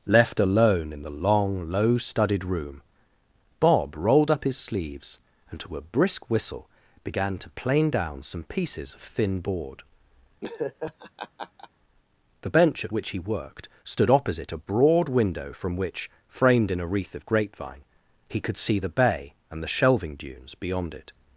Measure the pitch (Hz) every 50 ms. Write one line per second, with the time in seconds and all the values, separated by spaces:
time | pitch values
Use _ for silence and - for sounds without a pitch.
0 | _ 98 101 117 117 - - - 104 95 95 110 117 110 98 87 80 76 76 73
1 | 73 78 73 73 82 98 107 104 101 98 98 95 85 80 87 101 107 117 120 120
2 | - - - 113 107 98 104 92 90 90 92 82 73 71 69 69 _ _ _ _
3 | _ _ _ _ _ _ _ _ _ _ _ _ - 165 160 104 71 73 73 76
4 | 82 107 127 151 151 143 156 - - 139 123 - - - 113 98 82 76 71 69
5 | - - - _ _ _ _ _ _ _ - 82 - - 82 71 73 80 - 123
6 | 175 190 - - - - 113 110 - - - 62 - _ _ _ _ _ _ _
7 | _ - - 101 95 98 98 87 - 82 _ - - 127 135 151 156 156 135 110
8 | 85 78 73 67 67 - - 85 80 _ - 196 180 - - 80 71 - - -
9 | - - - - 110 98 95 92 87 98 95 87 76 67 65 - - _ _ _
10 | _ _ _ _ _ _ _ _ - - - - 151 139 - _ - - _ _
11 | - - _ - - - _ _ - - _ _ - - _ _ _ _ _ _
12 | _ _ _ _ _ _ _ _ - 95 92 160 175 160 131 - - 95 104 110
13 | - - - 92 85 98 110 87 69 69 - - - - _ _ _ - - -
14 | 110 95 127 143 - - 82 80 78 - 80 78 - - 98 117 135 151 165 170
15 | 170 156 127 127 110 98 82 78 71 71 71 - - 92 87 90 95 85 - -
16 | - - _ _ _ _ - - 131 127 123 120 110 92 92 87 87 85 98 101
17 | 90 - - 87 - - 110 110 107 101 - - 73 67 67 71 - _ _ _
18 | _ _ _ _ _ _ - 107 - - 98 - - - 110 98 90 87 - -
19 | 127 120 90 71 71 71 _ _ _ _ 80 80 80 76 - - 131 131 131 104
20 | 87 78 71 69 - 69 65 65 64 - - _ 98 87 92 92 90 82 - 67
21 | - - _ _ _ _ _